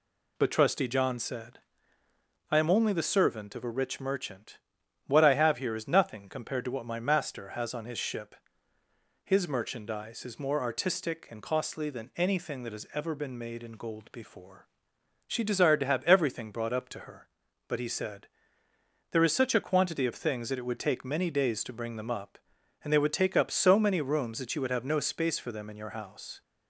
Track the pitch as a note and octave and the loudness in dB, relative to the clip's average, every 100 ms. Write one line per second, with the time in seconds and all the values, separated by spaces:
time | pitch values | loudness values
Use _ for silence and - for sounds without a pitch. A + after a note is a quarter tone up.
0 | _ _ _ _ C#3 - C#3 - B2+ C3 | _ _ _ _ 2 4 4 4 -2 0
1 | C3 B2 - A#2+ A2+ - _ _ _ _ | 0 -2 -6 -8 -12 -20 _ _ _ _
2 | _ _ _ _ _ D#3 D#3 G3+ A3 F3 | _ _ _ _ _ 2 4 4 4 0
3 | - G3 E3 A2 G#2 A#2+ A#2+ A#2 C3 - | 2 4 4 2 -8 -6 -4 -2 -4 -4
4 | C3+ C3+ - F#2+ - - _ _ _ _ | -4 -4 -6 -14 -18 -20 _ _ _ _
5 | - C#3+ D3+ C3+ D#3 B2+ B2+ A2 A#2+ E3+ | 4 8 8 6 4 2 -2 -4 2 4
6 | F3+ G#2+ G2 C3 A2+ C3 A#2+ B2+ A#2 A#2 | 4 -6 -12 -12 -6 -4 -2 -6 -6 -4
7 | A#2+ D3+ - - G2 A#2+ A#2 A#2+ A2 A#2 | 0 0 0 -12 -10 -6 -6 -6 -8 -8
8 | - A#2 G#2+ - _ _ _ _ _ _ | -6 -8 -10 -20 _ _ _ _ _ _
9 | _ _ _ G3 E3+ C3 A2 A#2 G#2+ G#2+ | _ _ _ 2 2 -2 -2 -8 -6 -6
10 | A2 A#2 B2+ A2+ C#3 D3 B2 A2+ F#3 - | -8 -12 -12 -8 -2 0 0 -2 -4 -4
11 | - D#3+ - A2 - D#3 - - D3+ B2+ | -6 -8 -10 -14 -2 -2 -2 -6 -6 -6
12 | A2+ - F#3 F#3+ - C3 A#2+ G#2 - D3+ | -10 -2 0 0 -2 -8 -6 -8 -6 -6
13 | D3+ D3 C#3 B2 A#2 A#2 A2+ A2 A#2 A2 | -4 -4 -6 -6 -8 -8 -10 -8 -8 -8
14 | A2 A#2+ A2 G2 F#2 F#2+ _ _ _ _ | -12 -14 -14 -16 -18 -20 _ _ _ _
15 | _ _ _ - G#3+ F#3 E3+ D3+ C3 C3 | _ _ _ -2 0 4 6 6 4 0
16 | D#3+ F#3 D3+ - G#2+ A2 A2+ B2 - G#2 | 6 6 6 -2 -8 -4 -2 -2 -4 -14
17 | - G2+ - _ _ _ _ B2 A#2+ - | -14 -16 -20 _ _ _ _ -4 -4 -4
18 | A2+ G2+ - _ _ _ _ _ _ _ | -6 -8 -18 _ _ _ _ _ _ _
19 | _ E3+ D#3+ - C4 G#3+ - F#3 F#3 C#3+ | _ 4 4 4 2 2 2 2 2 0
20 | B2+ - D#3+ B2 A#2 C3 B2 B2 D3+ C3 | -2 0 -2 -2 -4 -4 -2 -2 0 -2
21 | B2+ D3+ F3+ C#3 C3+ A2 - A#2 A#2 A2+ | -2 -2 0 0 0 -2 -6 -6 -8 -6
22 | A2 A2+ G2+ - _ _ _ _ D3+ D3+ | -4 -6 -6 -18 _ _ _ _ 0 2
23 | D3 - F#3+ F3 C#3 - F3+ G#3 G#3+ F#3 | 2 2 2 4 2 4 6 6 4 0
24 | C3+ D3+ A#2 A2+ B2+ D#3 C3 B2 B2+ D3+ | 0 0 -2 -6 -6 -4 -2 -2 0 -2
25 | - - E3 - B2+ G#2+ G#2 G#2+ G#2+ A#2 | -2 -2 -2 -2 -6 -8 -8 -8 -8 -8
26 | G2 - - - _ _ | -10 -14 -16 -16 _ _